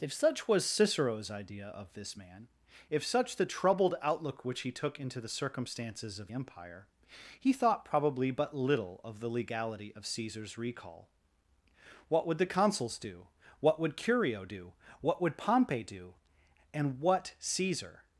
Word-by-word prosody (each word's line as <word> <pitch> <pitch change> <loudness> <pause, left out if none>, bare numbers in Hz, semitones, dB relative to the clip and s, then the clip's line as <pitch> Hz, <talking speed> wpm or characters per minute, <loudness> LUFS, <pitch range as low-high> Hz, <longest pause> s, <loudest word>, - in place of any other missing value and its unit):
If 150 - -4
such 305 - +2
was 205 -6 +5
Cicero's 130 - +3
idea 100 -1 -10
of 100 -3 -14
this 105 -1 -9
man, 100 +3 -18 0.4
if 150 -2 0
such 245 0 +2
the 190 - +2
troubled 185 -1 +4
outlook 150 -3 -2
which 125 0 -3
he 125 - -4
took 145 +3 -4
into 130 -2 -7
the 115 - -10
circumstances 115 -4 -5
of 105 0 -14
Empire, 95 -8 -10 0.5
he 270 - +5
thought 245 -4 +3
probably 140 -3 +2
but 145 +2 -2
little 125 -9 0
of 110 -2 -12
the 115 - -4
legality 115 -3 -4
of 105 -1 -8
Caesar's 110 -2 -6
recall. 115 -8 -9 1.0
What 165 +2 +3
would 165 0 -1
the 185 - +4
Consuls 190 - +2
do, 90 -6 -12 0.3
what 155 +2 +5
would 160 -3 -1
Curio 190 - +2
do, 90 -2 -12 0.3
what 170 +5 +1
would 165 -4 +1
Pompey 235 - +3
do, 90 -4 -14 0.6
and 140 -3 -1
what 185 +3 +2
Caesar? 185 -1 -1
130 Hz, 160 wpm, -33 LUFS, 105-165 Hz, 1.0 s, was